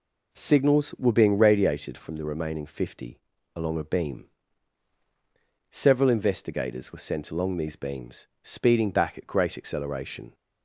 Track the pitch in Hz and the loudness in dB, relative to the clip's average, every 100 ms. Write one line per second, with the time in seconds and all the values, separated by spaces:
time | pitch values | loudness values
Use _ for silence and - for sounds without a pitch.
0 | _ _ _ - - 147 143 147 147 - | _ _ _ -4 2 4 4 2 0 0
1 | 123 107 107 101 107 104 92 73 - 62 | 2 6 4 6 6 6 2 0 -6 -12
2 | - 78 76 78 80 78 73 - 90 - | -10 -6 -6 -4 -4 -4 -8 -6 -6 -6
3 | 60 - _ _ _ - 80 80 76 90 | -14 -14 _ _ _ -6 -4 -4 -2 -2
4 | 78 58 - _ _ _ _ _ _ _ | -2 -6 -14 _ _ _ _ _ _ _
5 | _ _ _ _ _ _ _ - 143 127 | _ _ _ _ _ _ _ 2 4 4
6 | 135 113 98 92 - 73 64 62 - 80 | 4 2 0 -2 -6 -6 -6 -6 -10 -8
7 | - 80 76 80 92 90 80 - 71 69 | -4 -4 -4 -4 -2 -2 -4 -6 -8 -8
8 | 60 - - _ - - 123 117 104 92 | -8 -12 -12 _ -6 0 2 4 2 0
9 | 85 - - 98 90 - - 76 71 69 | 0 -4 -2 0 0 -2 -6 -4 -4 -6
10 | 69 - 55 _ _ _ | -8 -12 -14 _ _ _